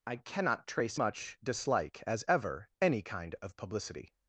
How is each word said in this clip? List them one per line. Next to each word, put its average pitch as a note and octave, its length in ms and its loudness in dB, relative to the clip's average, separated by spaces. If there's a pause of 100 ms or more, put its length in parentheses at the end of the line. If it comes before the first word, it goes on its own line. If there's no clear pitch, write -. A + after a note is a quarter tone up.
I A#2+ 80 -2
cannot C#3 500 0
trace - 340 0
much - 460 0
dislike A2+ 640 0
as A2 220 -2
ever G2+ 420 2 (120)
any C#3 220 4
kind E2+ 380 -8
of G2 140 -10
publicity." G2 560 -6 (180)